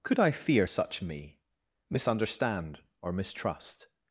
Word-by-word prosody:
"Could 260 Hz, -, +1 dB
I 210 Hz, -9 st, +6 dB
fear -, -, +3 dB
such -, -, 0 dB
me? 75 Hz, -5 st, -10 dB, 0.5 s
Misunderstand 105 Hz, -, +1 dB, 0.2 s
Or 90 Hz, 0 st, -5 dB
mistrust? 95 Hz, +1 st, -3 dB
95 Hz, 115 wpm, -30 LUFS, 80-110 Hz, 0.5 s, I